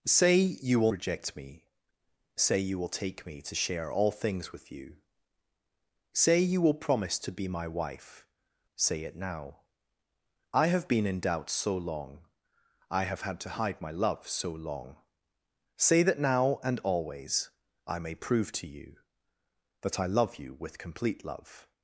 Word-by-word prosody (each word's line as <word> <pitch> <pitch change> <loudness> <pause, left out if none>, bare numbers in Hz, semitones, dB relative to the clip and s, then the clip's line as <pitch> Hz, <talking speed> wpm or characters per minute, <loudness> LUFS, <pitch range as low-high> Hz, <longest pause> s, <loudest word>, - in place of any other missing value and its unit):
Say 180 0 +8
you 135 -10 +3
will 110 0 +4
reject 100 -5 -4
me, 70 -1 -15 0.7
say - - +4
you 95 -1 -2
will 90 -1 -3
take 95 0 -6
me 75 -2 -12
to - - -8
share 85 -3 -1
all 105 +1 +3
things 100 -4 -4
with - - -16
you. - - -14 1.2
Say 170 +1 +7
you 180 0 +2
will 150 -1 +3
promise 110 -10 +2
to - - -7
be 95 +1 -6
my 85 -2 -5
wife, 80 -3 -8 0.5
say 80 - +2
it - - -10
now. 80 -6 -8 1.0
I 155 - +5
have 180 0 +1
been 115 -4 +3
in 95 -2 -2
doubt - - -2
so 100 -2 0
long, 75 -5 -7 0.7
I 95 +2 +1
have 95 0 -4
had - - -5
to - - -8
hide - - -3
my 80 - -7
love 95 +2 -1
so 90 - -2
long. 75 -5 -9 0.8
Say 165 +1 +7
that 190 -4 +3
now 135 -1 +3
and 125 -2 -1
always 80 -7 -1 0.4
I 85 - -4
may 80 -1 -7
prove 110 +3 -1
to - - -4
you 70 -3 -16 0.9
that - - -2
I 95 - 0
love 110 +3 +1
you 65 -2 -13
with - - -11
complete - - -4
love." - - -13
95 Hz, 165 wpm, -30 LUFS, 80-125 Hz, 1.2 s, Say